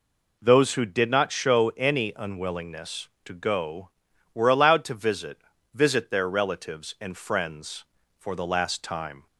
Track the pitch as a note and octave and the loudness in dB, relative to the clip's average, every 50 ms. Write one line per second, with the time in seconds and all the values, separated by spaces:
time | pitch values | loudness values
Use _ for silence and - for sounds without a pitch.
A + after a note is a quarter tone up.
0 | _ _ _ _ _ _ _ _ G#2 A#2 B2 C3+ C3+ - - C3+ A#2+ G2+ F2+ A#2+ | _ _ _ _ _ _ _ _ 6 8 8 8 8 4 0 -4 -4 -2 0 0
1 | A#2+ A#2 B2+ C3+ D3 - - - - C#3+ B2+ A#2 A2+ A2+ - - B2+ C#3+ D3 C#3 | 0 2 2 0 0 0 -4 -4 2 4 4 4 4 2 0 -2 -2 0 0 0
2 | A2+ G#2 - - A2 G2 G2 F2+ F#2 F#2 F2 F2 E2+ E2+ D#2+ D#2+ E2 - - - | -4 -4 -6 -8 -8 -8 -6 -6 -6 -6 -6 -6 -8 -10 -12 -14 -12 -12 -12 -14
3 | - _ _ _ _ - F#2+ F2 - A2 G#2 F#2 E2 D2+ D#2+ F2+ F#2 _ _ _ | -14 _ _ _ _ -18 -16 -6 -2 -2 -2 0 -2 -6 -8 -12 -16 _ _ _
4 | _ _ _ _ _ _ _ A2+ A2+ B2 C3 C3+ D3 D#3 E3 D#3+ - - B2+ G#2 | _ _ _ _ _ _ _ 2 4 4 6 6 6 6 6 4 0 -8 -12 -2
5 | G2+ A2 G#2 E2 E2+ D2 C#2 _ _ _ _ _ _ _ - A2+ D3 D3 B2+ A#2+ | 0 -2 -2 -2 -6 -14 -16 _ _ _ _ _ _ _ 0 2 2 2 2 0
6 | - _ G#2 G2 F#2 F2+ F#2 G2+ G#2 F#2+ F2 - - F2+ D#2+ D#2 D#2 - - _ | -2 _ -2 0 0 0 0 0 0 0 -4 -8 -8 -12 -12 -12 -12 -16 -16 _
7 | G#2+ F#2+ F2 - - - A2 G2 F2 D#2+ D#2 D2+ D#2 - - - - _ _ _ | -12 -12 -12 -12 -6 -4 -2 -2 -2 -4 -8 -12 -14 -14 -14 -16 -18 _ _ _
8 | _ _ _ _ _ G#2 F#2 F2 F2 F2 F2+ F2 F2+ E2+ - - - - F2+ E2 | _ _ _ _ _ -8 -6 -6 -4 -2 0 0 0 -2 -4 -10 -8 -8 -8 -8
9 | D#2+ D2+ C#2 C#2 C#2+ _ _ | -8 -10 -14 -18 _ _ _